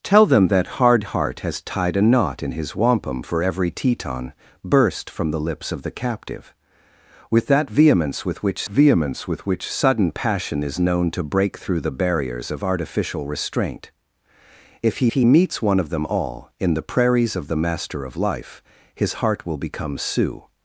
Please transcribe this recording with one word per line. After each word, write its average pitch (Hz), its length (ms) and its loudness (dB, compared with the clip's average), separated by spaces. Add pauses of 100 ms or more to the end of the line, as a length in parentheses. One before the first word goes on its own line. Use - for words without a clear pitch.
"Tell 208 220 6
them 117 220 6
that 92 340 0
Hard 120 220 6 (120)
Heart 76 260 -2
has 85 200 -4
tied 90 340 -2
a 98 60 2
knot 107 400 2
in 69 120 -4
his 76 220 -6
wampum 104 460 0
for 85 220 -2
every 90 260 0
Teton," 67 640 -4 (300)
burst 113 480 2
from - 180 -2
the 78 100 -2
lips 78 320 -6
of 71 120 -6
the 78 80 -4
captive, - 640 -8 (760)
with 113 180 2
that 139 220 2
vehemence 107 560 4
with 87 160 -4
which 98 280 -2
vehemence 98 580 2
with 82 160 -4
which 95 260 -2
sudden 110 420 2
passion 92 520 -2
is 73 160 -4
known 87 320 2
to 85 120 -4
break 95 360 -2
through 85 220 -2
the 73 100 -2
barriers 67 600 -2
of 76 120 -6
artificial 87 640 -4
restraint 73 640 -6 (920)
"if 113 160 0
he 120 140 2
he 127 140 2
meets 156 360 4
one 98 200 2
of 78 100 -4
them 76 160 -2
all, 69 540 -6
in 90 140 2
the 78 80 0
prairies 123 520 0
of 78 140 -6
the 80 80 -2
Master 80 480 -4
of 65 140 -10
Life, 82 440 -6 (320)
his 101 200 -2
heart 107 320 -2
will 80 120 -2
become 76 400 -6
Sioux!" 67 460 -2 (200)